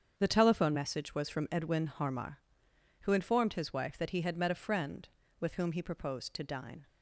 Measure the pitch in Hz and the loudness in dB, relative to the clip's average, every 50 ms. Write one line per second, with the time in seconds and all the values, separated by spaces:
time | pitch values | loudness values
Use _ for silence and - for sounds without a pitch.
0 | _ _ _ _ 196 190 - 214 226 226 220 - 175 151 151 143 143 - - 156 | _ _ _ _ 0 4 6 8 8 8 8 6 4 2 2 0 -2 -2 -4 -6
1 | 143 - - 147 147 - - 156 151 - - 170 160 165 165 160 160 151 - - | -6 -4 -4 -4 -4 -2 -2 -4 -2 0 -2 -2 0 2 0 0 0 -2 -2 -4
2 | 156 135 131 123 - - 147 - _ _ _ _ _ _ _ _ _ _ _ _ | -2 -2 -2 -4 -6 -8 -10 -14 _ _ _ _ _ _ _ _ _ _ _ _
3 | - - 196 196 - - 233 240 233 208 - 180 156 - - 135 131 139 - - | 0 2 2 2 4 2 2 2 2 2 0 -2 -4 -2 -4 -4 -4 -4 -4 -4
4 | 170 160 - 180 165 180 165 170 175 175 175 - - - 214 190 147 143 - - | -4 -2 -2 -2 -2 -2 -2 0 0 0 0 -2 -2 -2 0 0 0 -4 -6 -10
5 | - - _ _ _ _ _ _ 170 165 - - 175 170 156 175 165 - 170 - | -14 -18 _ _ _ _ _ _ -4 -4 -2 0 -2 0 0 -2 -4 -4 -8 -4
6 | - 147 135 123 - - _ - 151 - 147 131 147 - - 160 143 _ _ _ | -4 -4 -4 -4 -8 -10 _ -8 -6 -6 -6 -6 -6 -10 -14 -16 -18 _ _ _